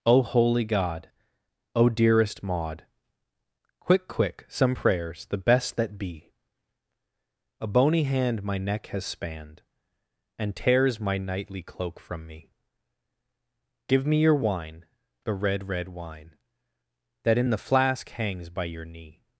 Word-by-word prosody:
"O 125 +3 +7
holy 120 0 +3
God! 90 -6 -2 0.6
O 115 +1 +6
dearest 115 -2 +3
Maud, 85 -4 -5 0.9
Quick, 185 +1 +3
quick, - - -2
some 130 -2 +2
prayers, 85 -8 -1
the 100 - -4
best 120 +6 +3
that 110 -3 -2
be! 90 -6 -9 1.3
A 110 - -5
bony 145 +9 +4
hand 130 -5 0
my 100 -1 -3
neck 100 +2 -4
has 100 -1 -5
spanned, 80 -4 -8 0.8
And 105 -3 -4
tears 125 -2 +3
my 100 -1 -1
knightly 95 0 -6
cloak 90 0 -8
from 80 -2 -10
me!" 80 0 -17 1.4
"Give 135 +1 +3
me 155 0 +3
your 155 -1 +6
wine, 85 - -3 0.4
the 110 - -2
red, 100 0 -2
red 90 -1 -4
wine, 80 -3 -13 0.9
That 115 +1 +4
in 125 0 +1
the 115 -3 +1
flask 130 +3 +2
hangs 95 -7 -5
by 90 0 -4
your 80 -1 -9
knee! 80 -1 -17
100 Hz, 135 wpm, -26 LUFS, 85-120 Hz, 1.4 s, O